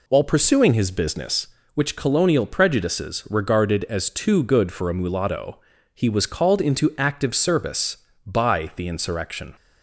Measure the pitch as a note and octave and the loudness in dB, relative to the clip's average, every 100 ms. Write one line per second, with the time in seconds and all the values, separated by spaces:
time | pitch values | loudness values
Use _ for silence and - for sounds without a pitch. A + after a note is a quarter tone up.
0 | _ C#3 C#3+ D3+ - C#4 A3+ A2+ F#2+ F#2 | _ 2 4 2 4 6 6 4 0 -2
1 | D#2 - B1+ - - _ _ - C#3+ - | -4 -4 -6 -6 -8 _ _ -4 -4 -2
2 | C#3+ D3 F#3 D3 G2+ - F#3 C3 E2+ - | 0 2 4 2 0 2 2 2 -2 -6
3 | D#2 - - G#2 G2 A2 G#2 G#2 - G#2 | -8 -10 -4 -2 2 2 4 2 0 -4
4 | - - - G3+ A#2+ C3 F2+ - F2+ F2+ | -4 -4 0 2 4 2 2 -2 -4 -2
5 | F2+ F#2 G2 C#2 G1+ - _ _ _ _ | -2 -2 -2 -4 -8 -14 _ _ _ _
6 | A#2+ G#2 - - E3+ G3 D3 C3+ D3+ - | 0 0 -4 0 2 2 0 2 0 0
7 | C#3 C#3+ C3 - - E3 D#2+ C#2+ - - | -4 -2 -4 -2 0 -2 -2 -6 -6 -8
8 | _ _ - A2+ A#2+ F2 D#2+ - F2 E2 | _ _ -6 -2 0 0 -2 -8 -6 -6
9 | - E2 D#2+ - C#2+ - _ _ | -6 -6 -6 -10 -14 -18 _ _